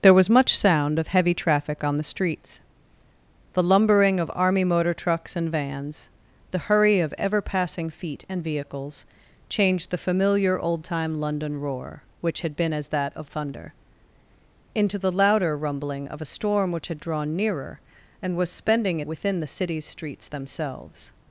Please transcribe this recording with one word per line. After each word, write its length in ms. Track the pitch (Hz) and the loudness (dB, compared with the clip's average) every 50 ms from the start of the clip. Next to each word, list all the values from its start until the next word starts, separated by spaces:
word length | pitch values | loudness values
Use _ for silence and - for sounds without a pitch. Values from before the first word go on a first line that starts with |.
There 140 | - 196 185 | 8 8 8
was 160 | 190 180 - | 8 6 6
much 260 | 233 254 262 - - | 6 6 6 4 2
sound 400 | - - 196 165 151 143 147 151 | 4 4 4 4 4 2 0 0
of 120 | 160 160 - | -2 -2 2
heavy 260 | - 185 170 175 175 | 0 2 2 2 0
traffic 480 | - - 175 151 147 - - 151 - - | 0 2 2 0 2 0 -4 -6 -4 -2
on 140 | 147 143 | -2 -2
the 60 | 147 151 | -2 -2
streets. 600 | - - - 190 170 151 - - - - - - _ _ _ _ _ _ _ _ _ _ _ _ _ _ _ _ _ - | -4 -4 -2 -2 -2 -2 -6 -10 -18 -18 -18 -20 _ _ _ _ _ _ _ _ _ _ _ _ _ _ _ _ _ -2
The 80 | 185 | 0
lumbering 580 | 175 175 185 196 220 208 208 202 196 196 190 185 | 4 6 6 6 6 6 6 6 6 4 4 0
of 120 | 165 - - | -2 -2 -2
army 300 | - 185 185 190 190 185 | 0 2 2 2 2 2
motor 320 | 180 175 170 165 175 170 | 2 2 2 2 2 -2
trucks 400 | - - 180 165 165 _ - - | 0 0 0 0 0 _ -6 -4
and 160 | 170 165 160 | -2 -2 0
vans, 580 | 156 156 143 139 139 139 143 147 151 - - - _ _ _ _ _ _ - - | -2 -2 -2 -2 -6 -6 -6 -8 -8 -10 -16 -20 _ _ _ _ _ _ -12 -6
the 220 | - 180 - - | -6 -6 0 2
hurry 280 | 214 214 208 208 208 185 | 4 4 6 4 4 4
of 140 | 165 147 - - | 2 0 -2 -4
ever 200 | - 196 202 208 | -2 0 0 -2
passing 520 | 196 - - 190 180 170 - - 165 165 | -2 0 -2 -2 -2 -2 -4 -6 -6 -6
feet 340 | - - - 160 143 - - | -6 -8 -8 -8 -8 -10 -8
and 160 | - 190 180 156 | -6 -6 -4 -2
vehicles, 640 | 165 151 147 143 - - 139 135 147 - - - - _ - _ - _ _ - | -2 -4 -4 -4 -6 -8 -8 -8 -8 -10 -12 -14 -16 _ -20 _ -20 _ _ -12
changed 440 | _ - - 202 185 185 175 - - | _ 0 2 2 4 2 0 -2 -4
the 80 | - 170 | -6 -4
familiar 580 | - 185 180 185 190 202 202 202 196 185 185 | -2 0 2 2 2 2 2 2 2 2 0
old 260 | - - 170 170 160 156 | 0 0 -2 -2 -2 -4
time 360 | - 175 165 160 160 160 151 | -6 -4 -4 -2 -2 -2 -2
London 360 | 151 151 151 147 151 151 147 | -2 -2 -2 -4 -4 -4 -4
roar, 460 | 143 143 143 135 127 131 - - - _ _ _ _ | -4 -4 -4 -4 -6 -8 -10 -12 -16 _ _ _ _
which 220 | - 170 156 - | -4 -4 -2 -2
had 140 | - 160 147 | -6 -6 -2
been 180 | - 170 165 156 | -2 -2 0 0
as 140 | 151 143 | -2 -4
that 260 | - - 147 139 139 - | -2 -2 -2 -2 -2 -4
of 140 | - 151 | -10 -14
thunder, 480 | - - 156 147 143 139 - 82 156 - _ _ _ _ _ _ _ _ _ _ _ _ _ _ _ _ _ _ _ _ | -8 -6 -6 -6 -6 -8 -10 -12 -14 -16 _ _ _ _ _ _ _ _ _ _ _ _ _ _ _ _ _ _ _ _
into 240 | 220 208 190 - | 0 0 0 0
the 140 | 190 185 185 | 0 0 0
louder 440 | 175 190 196 202 214 214 190 165 151 | 4 4 4 6 6 4 2 0 0
rumbling 520 | 143 151 147 143 139 143 143 139 139 139 | 0 -2 -2 -2 -2 -4 -4 -4 -4 -6
of 120 | - - 147 | -8 -8 -8
a 120 | 156 - | -6 -8
storm 400 | - - - 208 208 208 196 180 | -6 -4 -2 0 2 2 2 0
which 160 | 170 160 - | -2 -4 -4
had 120 | - 165 151 | -6 -8 -6
drawn 360 | - 170 160 151 151 151 156 | -4 -4 -2 -2 -2 -2 -2
nearer 460 | 180 214 220 185 143 131 - - - _ _ - - - _ _ _ - | 0 0 0 -2 -4 -6 -8 -12 -16 _ _ -20 -20 -20 _ _ _ -4
and 120 | 185 175 | -4 0
was 140 | 170 180 170 | 0 -2 -2
spending 520 | - - - 220 220 233 220 196 170 160 | -2 -2 0 2 2 2 2 0 -2 -2
within 400 | 147 147 160 - - 202 196 175 | -4 -6 -6 -4 -2 -2 -2 -2
the 80 | 156 147 | -4 -4
city's 380 | - - 185 170 165 156 151 | -4 -4 -4 -4 -4 -6 -6
streets 420 | - - - 160 151 - _ - - | -8 -10 -8 -8 -10 -8 _ -10 -10
themselves. 840 | - 139 135 139 - - 156 139 131 - 67 - - - - - _ _ _ _ | -8 -8 -8 -8 -6 -4 -4 -6 -6 -10 -14 -14 -14 -14 -14 -14 _ _ _ _